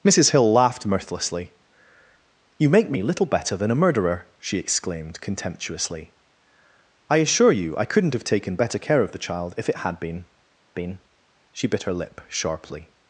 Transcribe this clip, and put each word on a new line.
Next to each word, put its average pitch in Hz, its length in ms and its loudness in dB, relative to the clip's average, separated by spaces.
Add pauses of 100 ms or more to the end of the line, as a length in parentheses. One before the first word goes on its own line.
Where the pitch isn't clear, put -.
Missus 190 280 6
Hill 120 200 6
laughed 123 360 4
mirthlessly." 90 640 -4 (1040)
You 147 140 4
make 208 180 4
me 104 140 -2
little 170 240 0
better 92 280 -2
than 101 140 -2
a 117 60 2
murderer!" 117 540 0 (100)
she - 180 -6
exclaimed, 82 640 -6
contemptuously." 85 920 -8 (960)
I 151 80 4
assure 175 340 4
you 85 260 0
I 104 80 0
couldn't 180 280 2
have 117 100 -4
taken 98 320 0
better 113 240 -2
care 143 240 2
of 92 80 -2
the 90 80 -12
child 87 380 -6
if - 120 -4
it - 80 -2
had 87 220 -6
been 85 260 -8 (480)
been" 90 240 -8 (540)
She - 140 -4
bit 104 160 -2
her 92 120 -2
lip - 340 -8
sharply. - 640 -8 (160)